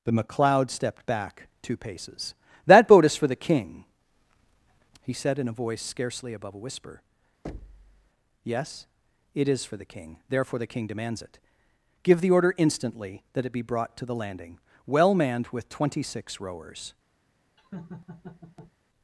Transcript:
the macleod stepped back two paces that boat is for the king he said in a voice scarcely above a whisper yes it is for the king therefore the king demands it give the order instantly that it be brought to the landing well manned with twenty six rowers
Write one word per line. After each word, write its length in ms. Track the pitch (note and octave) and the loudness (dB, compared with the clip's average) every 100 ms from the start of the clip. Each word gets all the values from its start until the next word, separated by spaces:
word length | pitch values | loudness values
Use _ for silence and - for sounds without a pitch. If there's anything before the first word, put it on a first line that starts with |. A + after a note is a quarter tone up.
the 80 | - | 0
macleod 600 | A2+ G#2+ - C#3+ C#3 C3 | 0 0 2 4 4 0
stepped 340 | - A#2 - | -4 -6 -6
back 420 | - A2+ F#2+ - - _ | -6 -4 -6 -14 -20 _
two 160 | - A#2 | -10 -8
paces 560 | A#2 E2+ - - - - _ - | -10 -14 -16 -14 -14 -14 _ -10
that 220 | - G3 G#3+ | 10 10 12
boat 180 | G3+ | 8
is 100 | D3+ | 8
for 120 | - C#3+ | 2 -2
the 80 | |
king 500 | B2+ - D3+ F2+ D#2+ - _ _ _ _ _ _ _ _ _ _ - | -2 0 0 0 -14 -20 _ _ _ _ _ _ _ _ _ _ -14
he 100 | - | -10
said 240 | B2 C#3+ C3+ | -4 -4 -2
in 100 | A#2+ | -6
a 60 | |
voice 280 | A2 A#2 A2+ | -6 -8 -6
scarcely 520 | - - B2 - B2 | -10 -8 -8 -8 -12
above 220 | G#2+ G2+ | -12 -14
a 80 | G2 | -14
whisper 400 | A#2+ - - - _ _ _ _ - - - - - _ _ _ _ _ | -14 -14 -18 -20 _ _ _ _ -16 -16 -18 -20 -20 _ _ _ _ _
yes 420 | A2+ A#2 D#3 - - _ _ _ _ | -6 -6 -6 -14 -20 _ _ _ _
it 140 | D3 C#3 | -2 0
is 180 | C3 - | 0 -4
for 100 | G#2 | -14
the 100 | F#2+ | -14
king 340 | G2+ D#2+ D#2+ _ | -18 -18 -20 _
therefore 320 | C3+ C3 B2 | -4 -2 -6
the 80 | A2+ | -6
king 180 | B2+ G#2+ | -6 -6
demands 380 | G#2 A#2 A2 | -6 -6 -8
it 180 | - _ _ _ _ _ _ _ | -12 _ _ _ _ _ _ _
give 160 | - F3 | 4 4
the 100 | F#3 | 6
order 240 | F3+ F3 F3+ | 4 4 4
instantly 680 | D#3 - B2 A2+ G2 G2 _ | 2 2 -6 -8 -12 -14 _
that 140 | - B2 | -6 -6
it 80 | |
be 80 | A#2+ | -8
brought 340 | A2+ A#2 A2+ - | -4 -4 -4 -10
to 100 | B2 | -8
the 100 | A#2 | -6
landing 440 | G2+ F#2 E2+ F2 _ _ - | -6 -10 -14 -20 _ _ -2
well 280 | C#3+ F#3 | 4 4
manned 340 | G3 C#3 A#2+ A#2 | 4 2 -2 -4
with 220 | B2 - | -8 -10
twenty 320 | - D3 D#3 | -4 -2 -2
six 400 | C3+ A#2 - - | -8 -10 -12 -12
rowers 520 | F#2+ F2 D#2+ - - _ _ _ _ _ _ _ _ F#3 E3 F3 - E3 F3+ - E3+ - - _ _ _ | -10 -10 -14 -18 -18 _ _ _ _ _ _ _ _ -16 -14 -18 -18 -20 -20 -20 -20 -20 -20 _ _ _